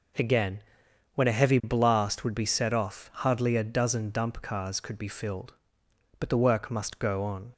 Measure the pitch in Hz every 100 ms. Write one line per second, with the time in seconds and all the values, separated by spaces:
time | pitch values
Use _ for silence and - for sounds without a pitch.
0 | _ - 117 123 98 101 - _ _ _
1 | _ - 123 110 135 131 110 120 117 110
2 | 101 - 123 107 107 - 113 117 101 -
3 | - - 135 120 123 117 110 120 120 117
4 | 107 117 117 - - 104 95 98 - 104
5 | 101 - 107 92 120 _ _ _ _ _
6 | _ _ - 123 123 110 - 113 98 -
7 | 107 98 104 95 113